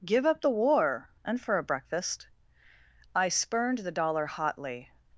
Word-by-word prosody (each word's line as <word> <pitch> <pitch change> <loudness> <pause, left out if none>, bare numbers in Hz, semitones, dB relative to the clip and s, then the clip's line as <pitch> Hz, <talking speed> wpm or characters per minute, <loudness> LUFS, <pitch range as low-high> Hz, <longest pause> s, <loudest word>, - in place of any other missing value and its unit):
Give 230 - +3
up 315 -1 +3
the 290 - +5
war! 285 +8 +3
and 230 +4 -2
for 200 -6 +1
a - - -2
breakfast. 160 +6 -3 0.9
I 185 0 +5
spurned 235 +7 +1
the 180 -4 -6
dollar 160 -2 0
hotly. 140 -6 -5
185 Hz, 150 wpm, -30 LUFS, 160-245 Hz, 0.9 s, the